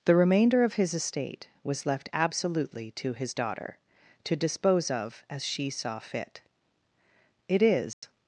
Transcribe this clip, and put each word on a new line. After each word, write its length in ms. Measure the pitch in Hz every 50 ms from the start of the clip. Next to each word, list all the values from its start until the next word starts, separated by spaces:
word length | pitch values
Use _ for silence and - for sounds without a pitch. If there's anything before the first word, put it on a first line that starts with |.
| _
The 100 | - 170
remainder 480 | 175 180 180 185 202 226 240 254 247 240
of 100 | 226 -
his 220 | - 190 165 170
estate 540 | 165 - - - 151 131 117 - _ - _ _ _ _
was 220 | 139 143 - -
left 240 | 147 135 139 - - -
absolutely 800 | 156 165 165 - - - 175 165 160 139 - - 117 113 110 _
to 200 | - - 131 120
his 200 | 117 135 120 -
daughter, 460 | - 120 110 98 - - - - _ _ _ _ _ _ _ _ _ _
to 140 | - 170
dispose 520 | 147 160 156 - - - 196 185 180 160 -
of 360 | 135 117 104 117 - - _ _
as 160 | 147 139 -
she 240 | - - - 139 139
saw 300 | 135 - - 123 110 110
fit. 420 | - - - 117 - _ _ - _ _ _ _ _ _ _ _ _ _ _ _ _ _ _ _ _ _ _ _ _ -
"It 120 | 185 190
is 480 | 220 226 190 131 95 113 110 _ - _ _ _ _